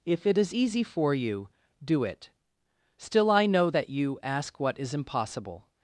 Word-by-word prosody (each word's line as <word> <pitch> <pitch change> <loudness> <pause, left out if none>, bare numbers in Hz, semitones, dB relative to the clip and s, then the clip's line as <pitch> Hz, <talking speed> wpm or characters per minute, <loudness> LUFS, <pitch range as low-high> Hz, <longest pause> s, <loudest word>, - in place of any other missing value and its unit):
"If 170 +1 -1
it 200 -1 +4
is 205 -3 +3
easy 235 +2 0
for 155 -7 0
you, 105 -7 -3 0.3
do 145 -3 +1
it. - - -9 0.7
Still 215 -1 +3
I 205 0 +6
know 180 -4 +4
that - - 0
you 140 -1 -3
ask 140 +1 -4
what 135 -2 -1
is 135 -1 -7
impossible." 145 -2 -6
155 Hz, 175 wpm, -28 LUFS, 135-205 Hz, 0.7 s, I